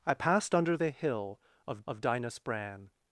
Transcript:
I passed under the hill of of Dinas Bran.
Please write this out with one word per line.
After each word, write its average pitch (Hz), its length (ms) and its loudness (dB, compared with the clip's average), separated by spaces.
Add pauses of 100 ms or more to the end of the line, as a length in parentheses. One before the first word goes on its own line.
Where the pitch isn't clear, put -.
I 170 80 2
passed 185 420 2
under 170 220 4
the 160 140 0
hill 107 500 -2 (280)
of 107 200 -6
of 110 140 -6
Dinas 120 380 0
Bran. 101 520 -6 (220)